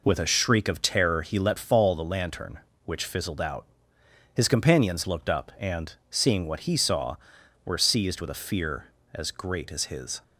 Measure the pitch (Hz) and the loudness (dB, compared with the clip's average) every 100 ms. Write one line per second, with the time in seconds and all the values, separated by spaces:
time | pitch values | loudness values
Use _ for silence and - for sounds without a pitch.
0 | 104 95 85 - - 113 101 85 - 104 | 2 2 2 2 4 4 4 -2 0 4
1 | 87 82 - 104 98 101 - 117 101 82 | 4 2 0 0 2 0 2 4 6 2
2 | 80 95 87 - - - _ _ - 80 | -2 -4 -4 -8 -12 -14 _ _ -8 -6
3 | - 92 - 76 80 67 - _ _ _ | -4 -6 -6 -4 -6 -6 -12 _ _ _
4 | _ _ _ - 120 117 151 165 104 85 | _ _ _ 0 2 4 6 6 4 0
5 | 92 85 - 78 - - 98 85 80 - | -2 -2 0 -2 -4 -8 -6 -4 -6 -14
6 | _ - 139 98 80 78 - 165 - 82 | _ 0 2 2 -2 -4 -2 -2 0 0
7 | 62 65 - - - _ - 87 - 117 | -2 -8 -16 -20 -20 _ -6 0 2 2
8 | 95 - 78 71 - 98 80 67 - _ | 0 -4 -8 -8 -4 -2 -2 -6 -10 _
9 | _ - 78 - 95 90 71 78 - 73 | _ -8 -8 -8 -6 -6 -6 -8 -6 -6
10 | 64 - _ | -8 -12 _